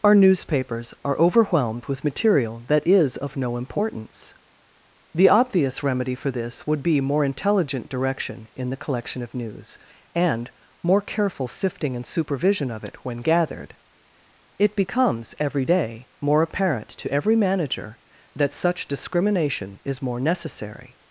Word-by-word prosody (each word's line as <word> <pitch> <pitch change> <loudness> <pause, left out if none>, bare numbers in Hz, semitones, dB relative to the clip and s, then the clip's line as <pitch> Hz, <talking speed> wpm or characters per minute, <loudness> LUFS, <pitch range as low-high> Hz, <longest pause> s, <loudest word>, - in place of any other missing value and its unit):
Our 210 0 +8
newspapers 140 - +3
are 140 0 0
overwhelmed 165 - +3
with 140 0 -5
material 135 - +2
that 150 +3 +2
is 170 -9 +5
of 140 0 -7
no 125 -2 -2
importance. 125 - -5 0.8
The 185 +4 +7
obvious 180 - +3
remedy 130 -2 0
for 135 +2 -3
this 120 -1 -6
would 150 -1 0
be 150 -2 +2
more 145 +2 +1
intelligent 140 - 0
direction 130 -4 -3
in 125 -1 -4
the 135 - -4
collection 125 -2 -4
of 120 0 -9
news, 115 -4 -8 0.4
and 150 -9 +1 0.3
more 190 +4 +4
careful 200 -10 -2
sifting 145 -1 -3
and 120 0 -6
supervision 155 0 0
of 110 -2 -9
it - - -12
when 120 -2 -5
gathered. 160 +6 0 0.8
It 210 +1 +2
becomes 195 - 0
every 145 -2 -1
day 130 -7 0
more 150 +2 +4
apparent 165 - -1
to - - -7
every 145 +11 +3
manager 185 - 0 0.4
that 145 0 +1
such 175 0 0
discrimination 145 - -1
is 135 0 -4
more 125 -1 -3
necessary. 150 - -3
140 Hz, 145 wpm, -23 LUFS, 125-175 Hz, 0.8 s, Our